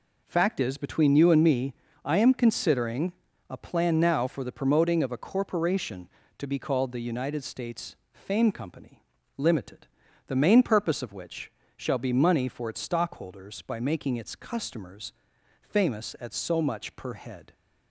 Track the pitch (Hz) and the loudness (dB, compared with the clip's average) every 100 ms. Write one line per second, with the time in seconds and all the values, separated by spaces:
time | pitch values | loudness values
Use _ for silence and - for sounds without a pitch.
0 | _ _ _ 170 202 - 127 135 143 - | _ _ _ 0 0 0 -4 -2 -6 2
1 | 147 143 170 156 160 123 135 - _ _ | 4 6 6 6 6 4 -2 -8 _ _
2 | 135 170 233 254 233 - 180 127 117 120 | -2 4 4 6 4 4 0 0 0 -2
3 | 175 _ _ _ _ 131 - 170 175 160 | -4 _ _ _ _ -12 -4 0 2 2
4 | 170 147 127 - 123 - 135 147 170 170 | 2 2 -2 -4 -8 -2 2 4 4 2
5 | 131 120 - 190 196 175 165 185 - 92 | -2 -4 -6 -6 -4 -2 0 -2 -4 -10
6 | 87 _ _ - 135 135 - 135 131 120 | -12 _ _ -12 -6 -6 -2 -2 -2 -4
7 | 120 117 135 147 - - 120 117 - - | -4 -4 -4 -6 -8 -10 -10 -10 -16 -18
8 | _ _ - 202 233 - 98 85 85 - | _ _ -4 2 2 0 -12 -12 -20 -20
9 | _ _ _ - 156 156 - - - _ | _ _ _ 0 2 2 -2 -20 -20 _
10 | _ _ _ 131 151 233 - 214 - 143 | _ _ _ 2 6 6 6 2 2 -4
11 | 117 101 90 - - _ _ _ - 127 | -6 -10 -14 -14 -16 _ _ _ -2 0
12 | 127 123 165 165 127 - 117 - - 170 | 0 2 4 2 -2 -6 -8 -8 -4 -2
13 | 170 - 92 95 95 - - 117 123 156 | -2 -6 -14 -14 -16 -16 -10 -4 -2 -2
14 | 139 120 107 - - 233 - - 90 101 | -2 -4 -6 -16 -8 -8 -8 -10 -14 -14
15 | - _ _ _ _ _ _ 208 180 110 | -18 _ _ _ _ _ _ 0 0 -2
16 | - - 120 - - 165 151 107 - - | -10 -12 -10 -10 -2 0 0 -4 -10 -12
17 | 127 113 123 92 82 _ _ _ _ | -12 -10 -12 -16 -18 _ _ _ _